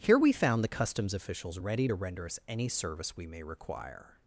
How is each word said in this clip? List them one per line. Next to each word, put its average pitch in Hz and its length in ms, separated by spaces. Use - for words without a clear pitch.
Here 220 140
we 294 140
found 117 320
the 110 40
customs 104 460
officials 92 460
ready 110 300
to 107 80
render 90 300
us - 220
any 120 200
service 82 500
we 87 80
may 82 160
require. 64 720